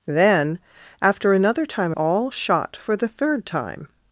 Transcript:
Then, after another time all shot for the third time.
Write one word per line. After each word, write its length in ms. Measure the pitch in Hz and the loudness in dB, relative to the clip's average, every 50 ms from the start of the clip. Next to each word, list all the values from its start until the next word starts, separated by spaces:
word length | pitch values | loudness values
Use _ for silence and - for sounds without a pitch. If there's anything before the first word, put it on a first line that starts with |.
| _ | _
Then, 500 | - 147 156 185 214 202 160 147 151 160 - _ _ _ - - - - _ | -2 2 4 4 4 4 4 2 0 -4 -6 _ _ _ -20 -20 -20 -8 _
after 320 | - 196 202 - - 202 196 | 2 2 2 2 2 2 4
another 320 | 190 190 208 240 311 320 | 4 4 2 2 0 -4
time 280 | - - - 185 165 | -4 -2 -2 -2 -2
all 380 | 160 - 156 160 175 208 247 262 | -2 0 0 0 0 0 -2 -4
shot 460 | - - - - 185 156 - - - | -6 -8 -2 0 0 0 0 -6 -12
for 200 | - - - 214 | -12 -4 -4 -2
the 120 | 208 240 | -2 -2
third 380 | 220 _ - 277 302 302 240 - | -6 _ -2 -2 0 0 -2 -4
time. 420 | - 170 151 117 90 - - 147 - _ _ _ _ | -4 -6 -4 -4 -6 -8 -12 -14 -18 _ _ _ _